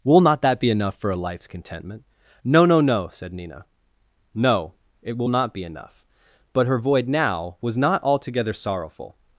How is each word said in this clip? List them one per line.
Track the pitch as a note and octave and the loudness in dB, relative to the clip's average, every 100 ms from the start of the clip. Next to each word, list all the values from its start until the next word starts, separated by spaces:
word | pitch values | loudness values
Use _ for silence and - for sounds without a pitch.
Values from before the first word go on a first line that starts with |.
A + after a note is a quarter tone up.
Will | B2+ F3 | 6 6
not | E3 D3+ | 6 4
that | C3+ B2 | 2 2
be | A#2+ | 2
enough | G#2+ G2+ | 2 -2
for | - G#2 | -4 -4
a | |
life's | F2+ F2 F2 - | -4 -6 -10 -14
contentment?" | F2+ - E2 E2+ A2 _ _ _ _ | -16 -14 -14 -14 -16 _ _ _ _
"No | B2 D#3 | 2 4
no, | F3 E3 | 6 6
no," | C#3+ A2 E2+ | 4 0 -4
said | - E2+ | -12 -14
Nina. | F2+ F2 D2 - _ _ _ _ _ _ | -12 -14 -16 -20 _ _ _ _ _ _
"No, | A2 B2+ G#2 D#2 _ _ _ | -2 2 2 -2 _ _ _
it | - A#2+ | -10 -4
will | B2 | -2
not | B2 B2 | 0 -2
be | G2 | -6
enough." | E2+ D#2 - _ _ _ _ _ _ | -12 -12 -18 _ _ _ _ _ _
But | C3 B2 | -2 0
her | B2+ | 0
void | B2 C#3 B2 | 2 0 0
now | D3+ C#3 F2 F2 - | -2 -2 -4 -8 -8
was | A#2+ A#2 | -6 0
not | C#3+ F#3 | 0 0
altogether | C#3 C#3 - B2 A2 | 0 -2 -2 -4 -4
sorrowful. | G#2 G#2 F#2+ D#2 - G1+ _ _ | -6 -6 -6 -8 -14 -18 _ _